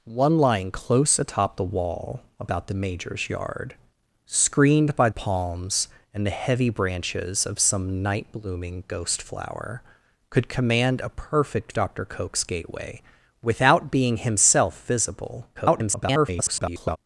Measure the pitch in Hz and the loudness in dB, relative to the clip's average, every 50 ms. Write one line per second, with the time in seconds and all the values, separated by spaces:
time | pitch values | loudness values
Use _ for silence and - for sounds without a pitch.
0 | _ 117 110 120 135 151 165 160 147 127 113 98 95 95 - - - - 120 127 | _ -8 0 2 4 4 6 6 6 4 4 2 -2 -6 -8 -10 0 2 4 4
1 | 147 147 - - - - - - 101 98 - - 98 92 95 92 87 87 - - | 6 4 2 2 0 -2 0 0 0 0 0 -4 -4 -2 -2 -2 -2 -2 -4 -6
2 | - - 123 127 - _ _ _ - - 95 87 - - 101 98 98 95 90 87 | -6 -8 -10 -10 -12 _ _ _ -6 -4 -4 -6 -4 -4 -4 -2 -2 -4 -4 -6
3 | - - - 98 - - - - - - - - - 131 - _ _ _ _ _ | -8 -8 -6 -8 -6 -6 -6 -6 -6 -8 -8 -8 -10 -12 -12 _ _ _ _ _
4 | _ _ _ _ _ - - - - - - 151 139 143 151 151 151 147 - - | _ _ _ _ _ -4 0 2 2 4 6 6 8 8 8 6 4 2 4 4
5 | 123 113 104 - - 107 95 90 90 87 85 87 90 95 - - - - - _ | 4 2 2 -2 -4 -2 -2 0 -2 -4 -6 -6 -6 -4 -2 -4 -4 -4 -10 _
6 | _ _ - 107 104 101 95 - - - 127 123 127 120 107 - 98 92 90 90 | _ _ -6 -2 -2 -2 -2 -2 -2 -2 0 2 2 0 2 0 -2 -2 -2 -4
7 | 87 - - 92 87 87 98 - - - 104 - - - 107 98 92 92 95 92 | -6 -6 -6 -6 -6 -4 -2 -2 -2 -2 -2 0 0 0 0 0 -2 -2 -2 -2
8 | 98 101 101 110 - - - 113 107 98 92 87 90 87 90 90 90 - 101 90 | 0 0 -2 -2 -4 -8 -12 -10 -8 -6 -6 -6 -8 -8 -8 -10 -8 -8 -8 -6
9 | 85 - - - - - - 50 50 50 50 50 50 - 120 131 - - _ _ | -4 -4 -4 -6 -6 -10 -10 -10 -8 -8 -8 -10 -8 -10 -10 -12 -14 -20 _ _
10 | _ _ _ _ _ _ - 135 120 - - - 127 117 117 117 123 131 127 120 | _ _ _ _ _ _ 0 0 0 2 -2 0 2 4 4 4 4 2 2 0
11 | - - - - - - - 151 139 - - 110 - - - 110 101 90 - - | -4 -8 -8 -12 -8 0 0 0 0 2 -2 -6 -6 -2 -2 -2 -2 -2 -2 -8
12 | 101 - - - 98 87 - - - - 90 82 - - - - - - - - | -8 -8 -6 -8 -8 -4 -4 -6 -4 -4 -6 -6 -6 -10 -12 -10 -10 -12 -12 -16
13 | _ - _ _ _ _ _ _ - 117 113 - 131 131 156 175 - 139 - 135 | _ -20 _ _ _ _ _ _ -2 -2 2 6 6 6 6 6 2 0 0 2
14 | 127 123 117 104 - 123 110 101 - - - 151 113 90 - - - - 123 117 | 2 2 0 0 0 0 2 4 4 6 6 4 4 2 0 -8 -4 -2 0 0
15 | - - 98 - - - 120 120 - _ _ - - 107 - - 113 104 - 107 | 0 -4 -4 -10 -10 -10 -10 -12 -14 _ _ -2 2 2 2 2 0 -2 -2 -2
16 | - - 135 156 151 - 90 85 - - - - - 85 85 - - 87 80 - | 0 2 2 2 2 2 0 -2 -2 -2 -2 -2 -2 -4 -4 -4 -4 -4 -4 -4
17 | _ | _